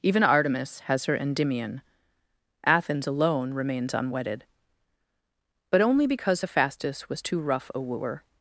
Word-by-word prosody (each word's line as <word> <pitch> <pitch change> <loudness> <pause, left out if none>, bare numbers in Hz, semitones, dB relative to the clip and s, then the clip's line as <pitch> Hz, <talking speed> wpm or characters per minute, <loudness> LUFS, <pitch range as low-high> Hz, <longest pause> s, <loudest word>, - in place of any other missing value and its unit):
Even 200 +3 +4
Artemis 145 -6 +3
has 130 -1 -1
her 150 - +2
Endymion; 135 -4 -2 0.8
Athens 150 -3 +3
alone 140 -2 0
remains 135 -1 -3
unwedded; 130 -4 -4 1.2
but 185 - +6
only 270 +6 +5
because 195 -10 0
Hephaestus 145 -6 -1
was - - -6
too 175 0 -3
rough 135 -3 -2
a 130 - -5
wooer. 125 -3 -6
140 Hz, 130 wpm, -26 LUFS, 130-165 Hz, 1.2 s, but